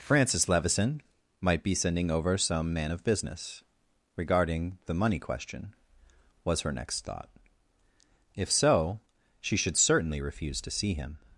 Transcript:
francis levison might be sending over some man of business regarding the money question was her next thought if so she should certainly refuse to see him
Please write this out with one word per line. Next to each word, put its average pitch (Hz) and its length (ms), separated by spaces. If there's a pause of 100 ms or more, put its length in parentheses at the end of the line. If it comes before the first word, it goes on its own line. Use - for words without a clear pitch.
francis 135 480
levison 101 520 (380)
might 87 220
be 95 140
sending 87 340
over 82 280
some 82 360
man 78 180
of 85 140
business - 600 (520)
regarding 87 720
the 85 80
money 98 240
question - 560 (680)
was 85 160
her 78 100
next - 340
thought 50 240 (1040)
if 95 160
so 107 520 (400)
she - 160
should 92 200
certainly 82 440
refuse 69 400
to - 100
see 101 220
him 73 260 (180)